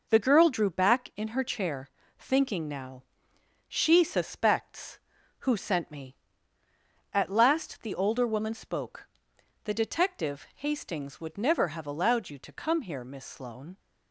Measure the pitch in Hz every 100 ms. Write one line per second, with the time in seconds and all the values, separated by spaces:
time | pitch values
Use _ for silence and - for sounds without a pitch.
0 | _ 220 254 294 339 233 202 - 185 247
1 | - - 214 233 254 - 180 135 135 _
2 | _ _ - 269 262 185 156 143 131 131
3 | _ _ _ _ _ _ _ - - 339
4 | 339 185 165 - 220 151 _ - - -
5 | _ _ _ _ - 220 - 180 - 147
6 | 131 _ _ _ _ _ _ _ _ _
7 | _ 202 180 202 247 320 - - 226 180
8 | 202 226 240 214 220 226 - 156 120 -
9 | - _ _ _ _ _ - 214 220 -
10 | 381 - 151 143 - _ 294 294 - 156
11 | 139 - 160 202 233 339 170 160 151 147
12 | 196 240 - 139 - - - 330 196 139
13 | 123 139 - - 127 117 147 190 _ _
14 | _